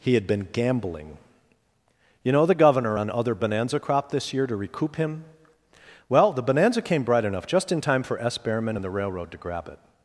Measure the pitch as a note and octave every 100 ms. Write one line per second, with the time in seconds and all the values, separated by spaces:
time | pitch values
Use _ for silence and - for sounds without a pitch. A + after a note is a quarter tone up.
0 | C3 A#2+ F#2+ G#2 F#2 - A#2+ B2+ G2 D#2+
1 | D2+ D2 _ _ _ _ _ _ _ _
2 | _ _ B2+ C#3+ E3 E3+ D3+ C3 A#2 G#2+
3 | G#2 A#2 A#2+ G#2 A2 G#2+ B2 D3 - C#3
4 | - C#3 - C3 C3 G#2 G2+ - D#3 D#3
5 | D#3 D#3 D#3+ _ _ _ _ _ - -
6 | _ C3 G#3 C3 A#2+ C#3 G#3 A#3 - E3
7 | A#2 A#2+ G#2+ F#2+ - F#3 - E3 D3 C3
8 | B2 A#2+ A#2 - A#2 A2 A2+ A2 F#2+ G2
9 | G2+ F#2 E2+ E2+ F2 E2+ D#2+ D2 _ _